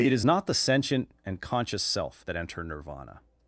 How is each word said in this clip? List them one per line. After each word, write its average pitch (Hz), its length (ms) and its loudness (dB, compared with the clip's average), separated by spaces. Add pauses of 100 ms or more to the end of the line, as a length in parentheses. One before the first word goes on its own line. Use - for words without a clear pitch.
It 123 100 4
is 120 140 2
not 170 240 4
the - 80 0
sentient 131 560 2 (140)
and 95 160 -6
conscious 117 420 -2
Self - 420 -4
that 85 120 -6
enter 85 260 -6
Nirvana. 73 560 -12 (280)